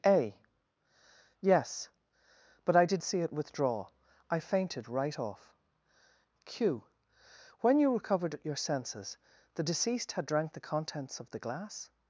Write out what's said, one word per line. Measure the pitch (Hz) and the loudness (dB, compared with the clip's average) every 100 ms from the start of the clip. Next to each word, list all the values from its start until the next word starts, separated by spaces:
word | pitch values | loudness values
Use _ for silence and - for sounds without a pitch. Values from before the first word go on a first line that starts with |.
A. | 196 190 113 - _ _ _ _ _ _ _ - _ _ | 6 4 2 -6 _ _ _ _ _ _ _ -20 _ _
Yes; | 190 175 - - - _ _ _ _ - _ _ | 4 4 4 -10 -12 _ _ _ _ -20 _ _
but | - | 4
I | 175 | 6
did | 175 190 | 6 2
see | - 185 | -2 -2
it | 165 | -2
withdraw. | 147 147 - 135 110 90 _ _ _ _ | -4 -6 0 0 0 -8 _ _ _ _
I | 165 | -4
fainted | - 190 185 135 113 | 0 -2 -2 -6 -4
right | 123 147 151 | -2 -2 -4
off. | 113 98 - _ _ _ _ _ _ _ _ _ | -8 -8 -20 _ _ _ _ _ _ _ _ _
Q. | - - 220 120 _ _ _ _ - - - _ | -18 0 0 0 _ _ _ _ -20 -20 -20 _
When | 233 285 | 4 6
you | 277 | 4
recovered | 233 - 190 170 151 | 2 0 0 0 -4
your | 156 143 | -6 -6
senses, | - 139 120 107 98 - _ - _ - | -2 -2 -4 -10 -12 -16 _ -20 _ -4
the | |
deceased | 156 165 233 240 - | -2 -2 -2 -2 -4
had | - 143 | -6 0
drank | 151 160 | 0 0
the | 151 | -8
contents | - 156 156 151 135 - | -4 -4 -4 -8 -8 -10
of | 113 | -10
the | 113 | -8
glass? | 113 139 208 - - _ | -6 -6 -10 -14 -16 _